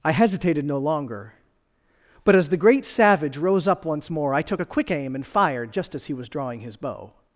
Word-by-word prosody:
I 155 - +2
hesitated 180 -7 +2
no 145 -1 -2
longer, 135 -8 -4 0.9
but 205 - +7
as 180 -6 +4
the 185 - +1
great 230 +8 +5
savage 195 - +3
rose 190 +3 +1
up 185 -3 +1
once 155 0 -5
more 150 -5 -2
I 145 - +2
took 185 +2 -4
a - - -2
quick 300 - -3
aim 135 -2 -3
and 135 0 -7
fired 130 - 0
just 185 -4 -5
as 140 - -8
he 150 - -7
was 125 -3 -10
drawing 125 -6 -7
his 115 -2 -14
bow. - - -10
155 Hz, 220 wpm, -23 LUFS, 135-190 Hz, 0.9 s, but